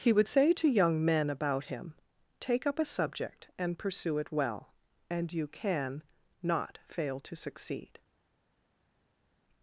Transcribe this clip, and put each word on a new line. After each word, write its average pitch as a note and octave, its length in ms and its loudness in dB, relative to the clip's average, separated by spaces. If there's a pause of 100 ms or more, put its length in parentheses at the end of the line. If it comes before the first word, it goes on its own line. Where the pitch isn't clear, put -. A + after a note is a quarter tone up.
He A#3 120 4
would G#3 140 6
say C#4+ 280 4
to E4 160 2
young E3+ 360 4
men D#3+ 240 4
about C#3 360 -2
him," B2+ 320 -10 (440)
Take B3+ 280 0
up C#4+ 100 -2
a D#4+ 60 2
subject - 640 -4 (100)
and F3 220 -2
pursue E3+ 380 -2
it D3+ 120 -4
well, C3+ 420 -2 (380)
and E3+ 220 -2
you D#3 160 -2
can D3 560 -4 (360)
not E3 460 -2
fail C#3 320 -4
to - 160 -10
succeed." - 640 -8 (1600)